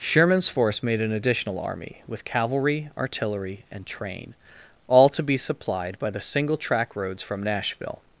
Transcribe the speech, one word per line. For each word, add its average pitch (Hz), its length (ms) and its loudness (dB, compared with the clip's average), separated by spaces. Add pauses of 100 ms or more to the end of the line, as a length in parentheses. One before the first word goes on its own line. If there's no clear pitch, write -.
Sherman's 180 460 4
force 113 320 0
made 113 180 0
an 110 120 0
additional 107 480 0
army, 90 380 -8 (100)
with 110 180 -10
cavalry, 139 640 0 (100)
artillery, 104 720 -4
and 98 140 -12
train, 95 480 -10 (540)
all 131 220 10
to - 120 0
be 139 160 2
supplied 95 640 -4
by 107 100 -2
the 104 100 -6
single 147 380 0
track 117 380 -2
roads 95 260 -4
from 101 220 -6
Nashville. 101 580 -4 (180)